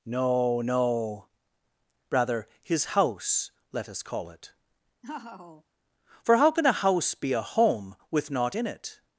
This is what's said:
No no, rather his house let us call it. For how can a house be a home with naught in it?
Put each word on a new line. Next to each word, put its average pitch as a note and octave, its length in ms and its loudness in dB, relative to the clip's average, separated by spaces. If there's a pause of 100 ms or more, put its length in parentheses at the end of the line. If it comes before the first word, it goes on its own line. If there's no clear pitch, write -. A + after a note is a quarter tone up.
No B2 560 0
no, A#2 640 -2 (800)
rather A#2+ 380 0 (160)
his D#3+ 220 -2
house - 640 0 (200)
let A#2 160 -6
us G2+ 140 -12
call F#2 280 -8
it. - 220 -20 (1700)
For A#3 140 6
how C#4+ 140 6
can D4+ 160 0
a B3+ 60 6
house F#3+ 420 2
be C3+ 180 -2
a A#2 80 2
home A2 560 0 (140)
with D3 200 0
naught B2 260 0
in A#3 120 -2
it? - 340 -10 (180)